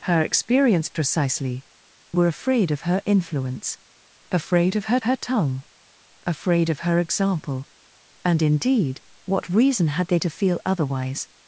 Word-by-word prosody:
Her 170 -3 +3
experience 235 - +3
precisely! 135 -4 -1 0.5
Were 175 0 +3
afraid 210 +1 +1
of 145 - -2
her 180 +3 0
influence; 160 -11 -1 0.5
afraid 180 +1 +2
of 210 -1 -2
her 250 +3 +2
her 255 +3 +1
tongue; 155 - -2 0.6
afraid 170 0 +1
of 155 - -2
her 170 0 +1
example; 170 -6 -1 0.6
and, 170 -3 +2
indeed, 150 - +1 0.2
what 195 -1 -1
reason 225 - +4
had 170 +4 -1
they 175 -2 +2
to 175 - -1
feel 180 +2 0
otherwise? 135 -7 -2
175 Hz, 135 wpm, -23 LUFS, 150-195 Hz, 0.6 s, reason